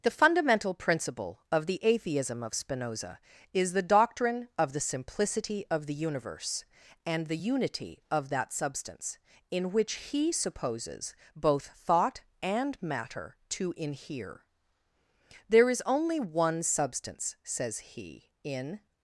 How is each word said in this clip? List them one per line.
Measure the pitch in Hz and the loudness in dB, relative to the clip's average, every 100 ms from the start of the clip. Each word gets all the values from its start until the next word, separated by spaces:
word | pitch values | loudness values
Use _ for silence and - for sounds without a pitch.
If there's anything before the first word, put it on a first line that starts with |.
The | 233 | 0
fundamental | - 311 339 302 220 196 | 6 6 6 4 4 2
principle | 185 - 160 - 120 92 87 _ | -2 2 2 0 -6 -8 -8 _
of | 160 156 | 0 0
the | 185 | 0
atheism | 226 233 185 143 131 120 | 2 2 2 -2 0 -4
of | 113 | -4
Spinoza | - - 131 120 113 92 - _ - _ | -6 -4 -4 -4 -6 -10 -14 _ -20 _
is | 190 185 | -2 0
the | 185 | 0
doctrine | 180 208 226 - 240 240 240 - | 4 6 6 2 -2 -2 -6 -2
of | 151 | 0
the | 139 | 0
simplicity | - 131 131 - 208 220 214 208 - | -4 -4 -6 -2 0 0 -4 -6 -2
of | 160 | -4
the | 147 | -2
universe, | 147 160 139 104 78 - - - _ - - | -4 -2 -4 -6 -8 -8 -8 -10 _ -20 -12
and | - 165 160 | -4 -4 -2
the | |
unity | 160 190 269 185 - 98 - _ | -2 0 0 0 -4 -10 -14 _
of | 156 135 | -2 0
that | 135 - | -2 -2
substance, | - 147 135 - 85 - - _ - _ | -2 -4 -4 -10 -12 -12 -12 _ -20 _
in | 180 185 | -4 0
which | 214 214 | 2 0
he | - - 285 320 | -4 -4 0 0
supposes | 339 185 - 135 113 95 57 - - - | 0 -4 -4 -4 -4 -8 -10 -12 -14 -20
both | - 156 143 - - | 0 2 2 -2 -12
thought | - 170 226 - _ _ | 4 4 4 -2 _ _
and | 185 214 285 254 | -2 0 -2 -4
matter | 165 135 113 - 80 - _ | -4 -4 -4 -10 -12 -16 _
to | - 180 - | -4 -4 -4
inhere. | 151 143 - 139 92 - _ _ _ _ _ _ _ _ _ - _ | -6 -6 -8 -8 -8 -12 _ _ _ _ _ _ _ _ _ -20 _
There | 220 247 | 8 8
is | 247 - | 4 2
only | 269 330 320 | 2 2 0
one | 202 156 165 160 | -2 2 2 2
substance, | 170 - 143 - - - - - | -2 0 0 -2 -10 -10 -10 -10
says | - - 123 - | -10 -4 -4 -6
he, | - - 87 62 _ _ | -12 -14 -14 -16 _ _
in | 151 135 135 208 _ _ | -8 -8 -8 -10 _ _